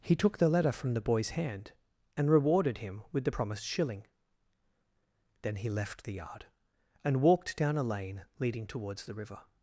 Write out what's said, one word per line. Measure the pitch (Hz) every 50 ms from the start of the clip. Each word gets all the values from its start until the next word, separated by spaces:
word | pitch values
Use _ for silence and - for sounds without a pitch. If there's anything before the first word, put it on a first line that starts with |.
He | - - 170
took | - - 208 - -
the | 170 156
letter | 160 175 165 143
from | 117 - - 127 120
the | 113
boy's | 104 - 117 110 110 -
hand, | - 165 170 139 104 98 107 - - _ _ _ _ _ _ _ _
and | - 147 147
rewarded | 156 151 139 147 165 190 180 139 110 -
him | 117 98 95 104 - -
with | - 139 127
the | 143
promised | 127 - 117 101 107 104 -
shilling. | - - - 165 131 104 98 - _ _ _ _ _ _ _ _ _ _ _ _ _ _ _ _ _ _ _ _ _ _ _ _ _ _ _
Then | - 110 104
he | 98 104 113
left | 101 104 101 - - - -
the | -
yard, | 98 92 82 - - - - - _ _ _ _ _ _ _ _ _ _ -
and | 147 135 131
walked | 135 165 180 175 - - -
down | - 156 147 151
a | 151
lane | 131 117 104 101 98 95 95 98 - _ _ _
leading | 135 123 117 117 110
towards | 101 - 123 104 101 101 98 -
the | - 101
river. | 107 107 101 98 - - _ _ _